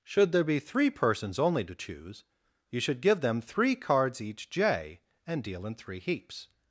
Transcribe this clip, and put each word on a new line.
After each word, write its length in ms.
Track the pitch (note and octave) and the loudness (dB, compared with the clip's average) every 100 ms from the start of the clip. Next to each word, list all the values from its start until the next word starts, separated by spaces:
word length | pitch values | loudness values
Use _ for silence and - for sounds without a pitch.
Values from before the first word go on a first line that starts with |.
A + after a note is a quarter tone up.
Should 280 | - - G3 | 0 4 4
there 120 | F3 | 4
be 160 | D#3 D3 | 4 0
three 300 | - B3 C#4+ | 0 2 2
persons 500 | - A#2 G#2+ G#2 F#2 | 4 2 2 -2 0
only 240 | D#3+ D#3+ | 2 2
to 100 | F2 | -2
choose, 480 | F2+ - D2+ D#2+ G#2+ _ _ _ _ _ | -8 -10 -12 -14 -18 _ _ _ _ _
you 100 | A#2+ | -4
should 220 | C3+ B2+ | -2 0
give 200 | F3+ G#3 | 2 2
them 200 | B2+ A#2 | 2 0
three 340 | - - B3+ | -2 0 0
cards 460 | B3+ - C3+ C3 A#2 | 0 2 2 2 -2
each 280 | G#2+ G#2+ - | -10 -10 -8
j 520 | E3+ G#3 F#2+ D2+ D#2+ _ _ - | -2 0 0 -6 -16 _ _ -6
and 160 | E3 | -6
deal 220 | G#2+ F2+ | -4 -6
in 100 | G#2 | -8
three 240 | A2+ - F#2 | -10 -10 -8
heaps. 480 | F3+ E3+ - - - _ _ | -6 -6 -8 -16 -16 _ _